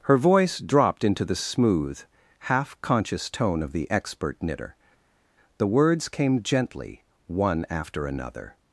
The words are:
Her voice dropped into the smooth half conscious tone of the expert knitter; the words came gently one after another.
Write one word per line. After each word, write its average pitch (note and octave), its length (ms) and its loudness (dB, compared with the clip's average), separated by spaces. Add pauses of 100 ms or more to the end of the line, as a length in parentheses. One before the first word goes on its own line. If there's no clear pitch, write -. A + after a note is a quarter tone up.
Her C#3 140 6
voice F3+ 420 4
dropped C3 440 2
into G#2 220 2
the F#2 100 -2
smooth E2+ 640 0 (440)
half C3+ 360 -2
conscious G#2+ 480 -2
tone F2+ 320 -2
of C#2+ 100 -6
the D#2 200 -4
expert - 500 -4
knitter; - 340 -6 (840)
the G#2 100 2
words D3+ 420 2
came C3 340 0
gently C#2 600 -4 (240)
one F2 420 0
after D#2 360 -6
another. B1 520 -10 (160)